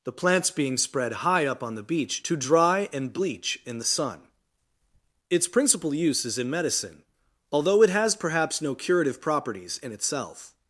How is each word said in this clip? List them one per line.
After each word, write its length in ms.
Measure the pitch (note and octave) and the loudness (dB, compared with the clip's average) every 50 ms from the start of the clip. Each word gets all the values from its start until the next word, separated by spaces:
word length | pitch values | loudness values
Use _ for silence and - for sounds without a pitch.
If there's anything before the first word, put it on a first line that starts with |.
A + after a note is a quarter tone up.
| _ | _
The 80 | B2+ | -12
plants 380 | B2 - - F3+ F3+ F#3 - - | -8 0 2 4 4 4 2 0
being 280 | - - C#3+ C3 C3 | -2 0 -2 0 0
spread 360 | A#2+ - - - C3+ B2 A2+ A2+ | -2 -2 -2 -2 -4 -2 -2 -4
high 320 | G#2 C3 E3+ F#3 F3+ D3+ | -2 0 0 2 2 2
up 160 | C#3 B2+ - | 0 -2 -4
on 140 | B2+ A#2 A2+ | -6 -8 -8
the 80 | A2 G#2 | -10 -6
beach 400 | - E3 E3 B2+ - - - - | -4 -2 -2 -2 -2 -6 -8 -4
to 120 | - E3+ | -4 -4
dry 520 | D3+ B2 B2+ D#3+ E3 E3+ E3+ F#3 G3 G3+ - | -4 2 4 6 6 6 6 4 0 -2 -4
and 200 | - C3+ C3+ B2+ | -6 -6 -6 -6
bleach 460 | G#2+ E3 G3 F3 A#2 - - - - - _ | -4 -4 -4 -4 -4 -6 -6 -8 -8 -8 _
in 120 | B2 A#2 A#2 | -12 -10 -6
the 60 | A2+ | -4
sun. 360 | - - - A#2+ G#2+ F2+ D2+ - _ _ _ _ _ _ _ _ _ _ _ _ _ _ _ _ _ _ _ _ _ | -2 -2 -2 -2 -4 -6 -10 -18 _ _ _ _ _ _ _ _ _ _ _ _ _ _ _ _ _ _ _ _ _
Its 180 | F3+ E3+ - | 0 0 0
principal 480 | - - A#3+ D4 C4 - F3+ E3+ D#3 C#3 | 2 2 2 4 4 0 0 0 -2 0
use 300 | D3+ E3+ D#3 B2+ - - | 2 2 2 2 0 -2
is 140 | A#2+ G#2+ B2+ | -4 -4 -4
in 100 | B2 B2+ | -2 -2
medicine, 540 | D3 F3 E3 C3+ - - - F2+ D#2+ D2 _ _ _ _ _ _ _ _ _ _ | -2 -2 0 0 -2 -2 -4 -8 -14 -20 _ _ _ _ _ _ _ _ _ _
although 300 | - D3 D3 F3+ G3+ G#3 | -2 2 4 4 6 6
it 80 | A3+ F#3+ | 6 6
has 260 | F3+ G#3 A3 A3 G#3 | 6 2 2 0 0
perhaps 460 | - - D#3+ D#3+ E3 D#3+ D3+ - - | -2 -4 -2 0 0 0 0 -2 -4
no 120 | D#3 C#3+ B2+ | -4 -4 -4
curative 460 | - - - F3+ F3 D#3+ C#3 A#2 - | -4 -2 0 2 2 2 0 -2 -2
properties 580 | - D#3+ D3+ C#3+ C#3+ C3 G#2+ F#2+ F2+ F2 - - | -2 -2 -2 -2 -2 -4 -10 -10 -10 -12 -12 -10
in 100 | - B2+ | -10 -12
itself. 600 | G#2+ G#2 - - D3+ C#3 A2 E2 D2 - - - _ _ _ | -8 -6 -4 -4 -4 -4 -8 -10 -12 -18 -20 -20 _ _ _